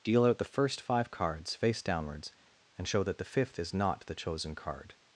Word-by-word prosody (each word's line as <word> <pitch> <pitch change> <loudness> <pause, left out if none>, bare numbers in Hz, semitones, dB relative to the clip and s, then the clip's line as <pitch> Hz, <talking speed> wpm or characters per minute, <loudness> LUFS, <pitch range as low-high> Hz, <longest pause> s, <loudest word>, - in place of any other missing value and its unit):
Deal 120 +2 +6
out 120 -1 +7
the - - 0
first 135 0 +1
five 120 -1 +1
cards, 80 -4 -2
face 115 +1 +2
downwards, 75 -3 -3 0.5
and 90 - -6
show 100 -1 +3
that 95 - -2
the 90 - -5
fifth 130 +5 0
is 85 +1 -3
not 95 0 +1
the - - -6
chosen 80 -2 -4
card. - - -9
95 Hz, 210 wpm, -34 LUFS, 80-120 Hz, 0.5 s, out